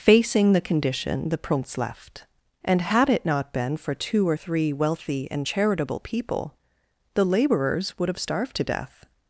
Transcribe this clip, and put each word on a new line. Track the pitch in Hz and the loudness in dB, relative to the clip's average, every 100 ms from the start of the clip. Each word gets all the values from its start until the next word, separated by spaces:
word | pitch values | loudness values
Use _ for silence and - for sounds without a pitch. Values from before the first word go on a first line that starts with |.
"Facing | - 226 226 214 202 | 8 6 6 2 4
the | 190 | 4
condition | - 156 139 131 - 101 156 | 2 0 0 -2 -4 -4 -4
the | 160 | -6
prince | - 143 127 - | -2 -4 -4 -6
left, | 113 - - - - _ _ _ | -6 -8 -20 -20 -20 _ _ _
and | - 185 | 0 0
had | 170 220 277 | 2 2 2
it | 233 | 2
not | 170 143 139 | 0 -2 -2
been | 135 123 156 | -4 -2 -4
for | - | -6
two | 139 - 214 185 | -6 -2 0 2
or | |
three | 156 - 165 156 | -2 -2 -2 0
wealthy | 143 151 165 - 139 135 | 0 -2 -2 -4 -6 -4
and | 143 139 | -6 -4
charitable | 196 214 180 147 - | 0 0 0 -4 -6
people | - 226 - - 151 _ _ _ _ _ _ | -6 -8 -4 -6 -6 _ _ _ _ _ _
the | - | 0
laborers | 190 185 285 185 135 165 190 - | 2 2 2 2 2 -2 -6 -4
would | 180 | -4
have | 185 | -4
starved | - 156 254 - | -4 -4 -4 -4
to | |
death. | 139 - 135 _ - _ | -4 -4 -8 _ -20 _